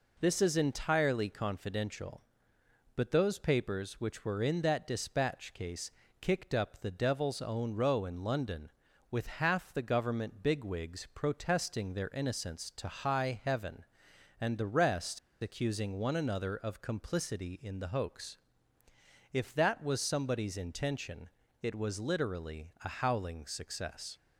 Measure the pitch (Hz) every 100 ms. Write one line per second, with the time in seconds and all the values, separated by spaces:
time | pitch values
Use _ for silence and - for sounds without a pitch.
0 | _ _ 165 - 190 156 147 - - 160
1 | 147 120 104 - 107 95 98 104 104 -
2 | 92 - _ _ _ _ _ _ _ -
3 | 123 156 196 190 - 131 - 95 98 -
4 | 110 - 107 101 123 170 160 151 - 120
5 | - 135 131 - - - 90 87 - _
6 | - _ - 190 - 120 104 - 107 90
7 | 123 139 147 131 - 113 117 104 131 127
8 | 92 87 98 139 120 80 76 _ _ _
9 | _ 120 - - 160 185 - - 117 120
10 | 117 117 107 101 143 151 107 87 82 90
11 | - - 147 143 - 175 - - 95 92
12 | 95 - 139 - - 78 - - 95 -
13 | 139 135 131 117 135 127 95 82 - _
14 | - - - - 117 113 104 127 165 90
15 | - - _ _ 110 - 117 104 104 95
16 | 117 160 143 98 95 104 110 - - 110
17 | - 175 - 95 87 92 104 95 90 135
18 | 101 - - - _ _ _ _ _ _
19 | - - _ 135 117 147 170 226 147 135
20 | - 147 131 117 107 95 87 - 143 143
21 | - 80 80 _ _ _ 117 110 107 98
22 | 120 175 123 87 80 78 78 _ 95 -
23 | 127 117 90 80 76 - 87 - 85 -
24 | - - _